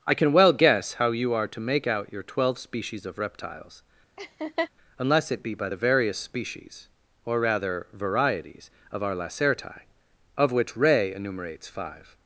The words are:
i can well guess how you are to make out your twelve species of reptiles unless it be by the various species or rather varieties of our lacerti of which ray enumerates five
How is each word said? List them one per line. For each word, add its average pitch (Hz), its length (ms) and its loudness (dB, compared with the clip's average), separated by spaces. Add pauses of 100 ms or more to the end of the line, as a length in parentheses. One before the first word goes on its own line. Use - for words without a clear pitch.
i 143 80 2
can 147 180 4
well 185 180 8
guess 123 420 4
how 120 180 0
you 120 220 -2
are 110 140 0
to - 120 -10
make 131 260 -2
out 107 260 -2
your 98 120 -10
twelve 127 340 -2
species - 480 -8
of 90 120 -8
reptiles - 680 -10 (1160)
unless 147 320 2
it 117 120 -4
be 113 120 -6
by 98 140 -4
the 95 100 -4
various 120 420 2
species - 720 -10 (380)
or 117 140 0
rather 98 520 0
varieties 98 760 -2 (200)
of 101 120 -6
our 101 120 -2
lacerti 92 680 -2 (580)
of 139 140 4
which 123 240 0
ray 117 380 4
enumerates 92 540 -8
five - 580 -12